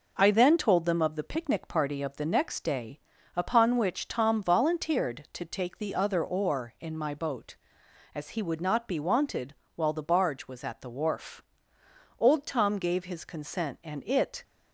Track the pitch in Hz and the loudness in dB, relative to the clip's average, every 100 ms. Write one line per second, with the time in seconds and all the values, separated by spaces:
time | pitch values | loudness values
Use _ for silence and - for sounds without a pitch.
0 | _ - 202 202 269 330 - 175 165 170 | _ 4 4 8 6 6 6 4 4 2
1 | 156 156 - 320 - 214 - 170 139 143 | 0 -2 -4 -6 -2 -2 0 -2 0 -2
2 | 139 - 156 214 320 - - 135 113 139 | -4 -4 0 0 0 -4 -2 -2 -4 -14
3 | _ _ _ - 175 240 226 247 202 - | _ _ _ -6 2 4 4 2 0 -2
4 | - - 220 226 185 180 294 349 - 285 | -6 0 0 0 2 4 4 0 -2 -2
5 | 139 123 147 - 165 - 180 - 208 170 | -2 -6 -14 -12 -8 -6 -6 -4 -4 -2
6 | 196 185 135 185 196 139 120 _ 160 156 | 0 0 -2 -2 0 -2 -4 _ -8 -6
7 | 151 147 160 131 - - _ _ _ - | -6 -4 -4 -6 -10 -20 _ _ _ -20
8 | - 151 - 226 180 160 185 220 - 165 | -12 -10 -8 -6 -4 -2 0 -2 -2 -4
9 | 156 240 294 147 131 - _ - 156 151 | 0 0 0 -4 -8 -14 _ -2 0 0
10 | 147 180 185 139 - 127 135 110 127 120 | 0 2 2 -2 -12 -10 -8 -8 -12 -2
11 | 156 120 - - _ _ _ _ _ - | -2 -2 -8 -18 _ _ _ _ _ -20
12 | _ _ 247 294 - 262 202 202 175 180 | _ _ 4 4 0 0 0 2 0 -2
13 | 180 170 - 156 147 - 156 - 160 147 | -4 -10 -8 -10 -8 -4 -4 -6 -8 -8
14 | - 269 180 - - _ _ | -2 0 0 -6 -16 _ _